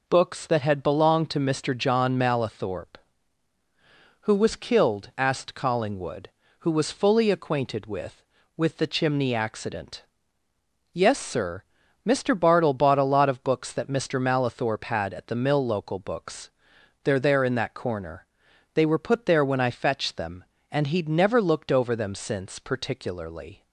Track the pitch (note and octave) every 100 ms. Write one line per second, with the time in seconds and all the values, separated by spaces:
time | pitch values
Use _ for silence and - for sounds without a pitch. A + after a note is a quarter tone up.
0 | _ F3 F3 - - D#3+ D3 C#3+ D3 D3
1 | D#3 D#3+ D#3 D3+ C3+ B2 - B2 C3+ B2+
2 | B2+ B2+ B2+ A#2+ A2+ - G#2 F2 - -
3 | _ _ _ _ _ _ _ _ _ _
4 | _ _ - G3+ A3 - - A3+ D3 G2+
5 | - - C3+ C3 - - C3+ A#2+ G#2+ G2
6 | E2+ F2+ - _ _ _ E3+ D#3 D3 -
7 | G3+ A3 A3 F3+ - D3+ B2+ A2 G#2 G2
8 | - _ _ _ _ - D#3+ - D#3 -
9 | D#3+ C#3+ C3+ A2+ A2 - - F2+ D#2 -
10 | _ _ _ _ _ _ _ _ _ E3+
11 | G3 C#4+ - B2+ F2+ F2+ _ _ _ _
12 | G3 C4+ - G#3 E3+ E3+ D#3+ C3 C#3+ C#3
13 | C3+ C#3 C#3 B2+ - B2 - - A#2 C#3
14 | - C3+ B2+ C3 A#2+ - A#2+ G#2+ - A2
15 | G2 - - A#2 C3 C#3+ B2 G#2 - G2
16 | - E2 - - - _ _ _ _ _
17 | D3+ C3+ C#3+ C#3 B2+ B2 G#2 - B2+ G#2+
18 | F2+ D#2+ _ _ _ _ _ - D#3 D#3
19 | - A#3 - D#3+ C#3 C3+ B2 - D3 C3+
20 | - - E2 F2+ _ _ _ C#3+ C#3+ F3+
21 | D#3 D#3 G3+ B3 F#3 D#3 - C3+ A#2+ A2+
22 | G2+ G2 - G#2 F#2+ - - C3 - C3
23 | G#2+ F2+ E2 E2 D2 G2+ _